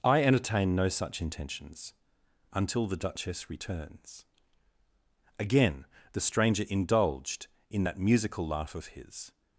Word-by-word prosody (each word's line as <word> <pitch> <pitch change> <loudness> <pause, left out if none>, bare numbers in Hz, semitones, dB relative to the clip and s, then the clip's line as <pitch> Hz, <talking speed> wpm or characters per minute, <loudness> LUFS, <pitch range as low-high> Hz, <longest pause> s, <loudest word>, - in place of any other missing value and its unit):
"I 135 +4 +6
entertain 110 -8 +4
no 95 +1 +3
such 95 - -3
intentions, 80 -4 -8 0.6
until 100 +4 0
the 95 -1 -4
duchess - - -6
returns." 80 -5 -10 1.1
Again 105 - +3 0.3
the - - -3
stranger 110 -2 +3
indulged 100 - +1 0.2
in 100 -2 -1
that 90 +2 -2
musical 105 -3 +2
laugh 75 0 -5
of - - -11
his. - - -13
100 Hz, 120 wpm, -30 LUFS, 85-110 Hz, 1.1 s, I